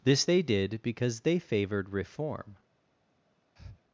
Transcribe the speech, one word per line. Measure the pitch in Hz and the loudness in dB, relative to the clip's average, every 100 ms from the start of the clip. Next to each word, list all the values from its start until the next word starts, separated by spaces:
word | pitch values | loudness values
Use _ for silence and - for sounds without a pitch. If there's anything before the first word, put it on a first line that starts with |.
This | 127 139 | 4 2
they | - 180 | 4 2
did | 151 101 95 113 | 4 2 2 -2
because | 120 113 123 113 | -6 -2 -4 0
they | 156 175 | 0 0
favored | - 107 98 101 95 | 0 -2 0 -2 -2
reform. | 98 92 - 151 110 - 98 _ _ _ _ _ _ _ _ _ _ - - _ | -4 -4 -6 -8 -8 -12 -20 _ _ _ _ _ _ _ _ _ _ -20 -20 _